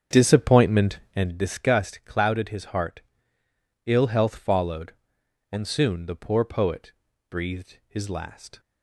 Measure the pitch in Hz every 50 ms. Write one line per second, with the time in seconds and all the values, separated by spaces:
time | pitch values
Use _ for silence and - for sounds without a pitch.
0 | _ _ - 127 123 - - - - - 127 123 117 87 107 104 101 98 - -
1 | - _ _ 101 95 90 85 90 98 87 - - - 127 127 107 95 - - -
2 | _ - - 110 104 107 110 113 107 - 107 98 - - - 95 85 82 _ -
3 | _ _ _ _ _ _ _ _ _ _ _ _ _ _ _ _ _ 117 120 123
4 | 135 120 107 110 110 110 - - _ - 98 92 90 85 82 80 82 - _ _
5 | _ _ _ _ _ _ _ _ _ _ - 104 107 - - - 151 120 90 85
6 | 85 85 87 - - - 107 113 117 - - - 104 87 78 - - - _ _
7 | _ _ _ _ _ _ - 87 87 90 92 90 90 _ - _ _ _ _ 107
8 | 101 101 92 80 80 80 - - - - - - _ _ _ _